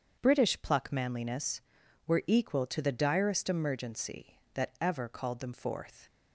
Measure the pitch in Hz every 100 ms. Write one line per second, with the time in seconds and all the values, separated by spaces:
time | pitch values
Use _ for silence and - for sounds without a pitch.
0 | _ _ 247 285 226 - - 139 - 139
1 | 127 120 117 127 - - _ _ _ _
2 | - 165 - 233 226 139 127 - 139 120
3 | 147 170 202 190 - 175 151 131 120 110
4 | - - - _ _ - 131 _ 180 143
5 | 120 - 127 120 127 120 123 110 - -
6 | - _ _